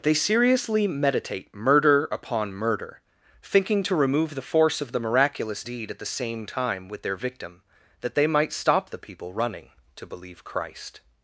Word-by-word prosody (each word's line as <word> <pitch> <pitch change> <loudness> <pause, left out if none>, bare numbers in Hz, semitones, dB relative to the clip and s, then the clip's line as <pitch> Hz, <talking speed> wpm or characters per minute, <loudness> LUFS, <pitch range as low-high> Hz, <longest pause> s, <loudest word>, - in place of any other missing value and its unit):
They 155 - +4
seriously 220 +3 +3
meditate 140 - -2
murder 145 +6 +5
upon 105 -5 -3
murder, 110 +2 -3 0.4
thinking 200 +1 +2
to 190 0 0
remove 150 +1 +2
the 135 - -6
force 160 +3 +2
of 140 -5 -6
the - - -1
miraculous 115 -2 +1
deed 120 -2 -8
at - - -11
the - - -10
same 115 -1 -4
time 105 -6 -3
with 105 +1 -11
their 95 - -3
victim, 125 -7 -8 0.4
that 125 - -6
they 145 +1 +5
might 150 0 +2
stop - - +2
the - - -9
people 90 - -12
running 115 +2 -4 0.2
to - - -13
believe 90 0 -14
Christ. - - -8
130 Hz, 170 wpm, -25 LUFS, 110-155 Hz, 0.4 s, murder